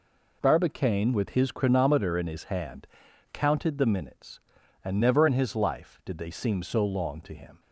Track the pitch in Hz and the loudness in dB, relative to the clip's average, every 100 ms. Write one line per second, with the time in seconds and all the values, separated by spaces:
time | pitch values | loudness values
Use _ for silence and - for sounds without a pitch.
0 | _ _ _ _ 131 165 175 - 131 101 | _ _ _ _ 2 4 2 0 0 2
1 | 110 113 98 127 131 - 127 127 135 147 | 2 0 0 0 0 0 2 4 4 2
2 | 95 87 85 80 - 92 73 67 - - | 0 -2 -2 -6 -6 -6 -6 -12 -20 -20
3 | - _ _ - 147 151 165 143 123 98 | -20 _ _ -2 0 0 -2 0 0 0
4 | 80 - - - _ _ _ _ 95 98 | -4 -16 -20 -20 _ _ _ _ -4 2
5 | 120 131 156 127 127 110 98 80 - - | 2 4 4 2 0 0 -2 -2 -12 -16
6 | - 82 85 - 120 98 85 117 104 95 | -10 -8 -8 -4 -2 -2 -2 -2 0 -2
7 | 82 76 - 76 82 - _ | -4 -6 -12 -14 -16 -20 _